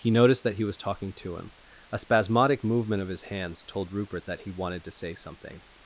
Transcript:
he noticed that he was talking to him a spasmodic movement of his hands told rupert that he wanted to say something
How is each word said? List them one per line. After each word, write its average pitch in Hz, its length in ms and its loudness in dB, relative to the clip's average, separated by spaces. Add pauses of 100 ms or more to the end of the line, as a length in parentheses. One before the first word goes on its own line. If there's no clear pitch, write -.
he 120 80 2
noticed 120 360 6
that 107 100 0
he 104 80 -2
was 101 140 -2
talking 98 400 -6
to 87 200 -8
him 95 140 -12 (400)
a 107 80 -4
spasmodic 117 640 4
movement 107 400 2
of 92 40 -4
his 92 140 -6
hands 92 420 -8
told 95 280 -6
rupert 98 340 -6
that 90 160 -8
he - 80 -10
wanted 90 360 -6
to 101 60 -12
say 87 220 -8
something 82 480 -14 (240)